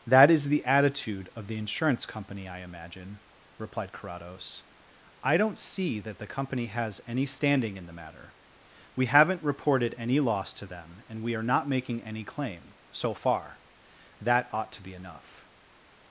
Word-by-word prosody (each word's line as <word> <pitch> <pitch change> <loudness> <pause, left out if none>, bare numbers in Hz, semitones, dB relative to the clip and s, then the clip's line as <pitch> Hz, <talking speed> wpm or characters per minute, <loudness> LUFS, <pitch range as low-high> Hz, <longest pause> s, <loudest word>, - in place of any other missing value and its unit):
"That 135 +5 +10
is 150 -3 +4
the 150 +1 +2
attitude 135 -8 +2
of 110 -3 -9
the 110 +2 -6
insurance 115 +6 0
company, 100 -2 -9
I 90 0 -10
imagine," 90 +3 -13 0.4
replied - - -6
Carrados. 90 +1 -7 0.6
"I 150 +5 +4
don't 215 +1 +1
see 180 - -1
that 105 0 -10
the - - -9
company 130 +1 -4
has 115 -1 -4
any 125 +4 -1
standing 135 -6 +1
in 90 - -12
the 85 - -15
matter. 85 -1 -15 0.6
We 130 - +2
haven't 155 +7 +6
reported 140 -4 +1
any 120 +5 +2
loss 110 -9 0
to - - -8
them 90 +1 -15
and 110 0 -10
we 115 +1 -2
are 110 - -3
not 125 +4 +2
making 125 -3 -2
any 110 0 -8
claim, 110 - -8 0.2
so - - -2
far. - - -2 0.6
That 120 +2 +2
ought 110 0 -3
to 100 - -9
be 95 0 -12
enough." 90 -2 -16
115 Hz, 170 wpm, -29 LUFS, 95-135 Hz, 0.6 s, That